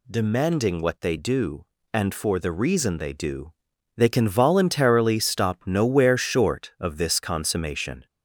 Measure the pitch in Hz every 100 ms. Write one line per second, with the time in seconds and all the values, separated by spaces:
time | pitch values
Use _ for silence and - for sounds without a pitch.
0 | - 110 110 117 160 165 113 85 82 -
1 | 92 80 73 135 92 71 - _ _ 113
2 | 98 - 110 92 90 82 139 196 110 82
3 | 73 71 78 69 78 _ _ _ _ -
4 | 117 127 110 95 131 190 180 - 131 117
5 | 113 110 - - 95 90 - 95 117 135
6 | 127 127 - 131 95 69 - _ 90 76
7 | 82 - - 82 76 90 80 71 - 65
8 | _ _